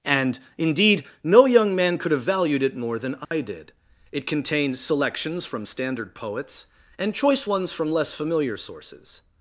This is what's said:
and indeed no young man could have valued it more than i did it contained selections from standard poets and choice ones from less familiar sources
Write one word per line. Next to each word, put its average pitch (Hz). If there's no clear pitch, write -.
and 135
indeed 165
no 214
young 220
man 180
could 165
have 139
valued 160
it 131
more 117
than 127
i 156
did 92
it 139
contained 143
selections 156
from 110
standard 127
poets 113
and 202
choice 277
ones 190
from 156
less 160
familiar 151
sources -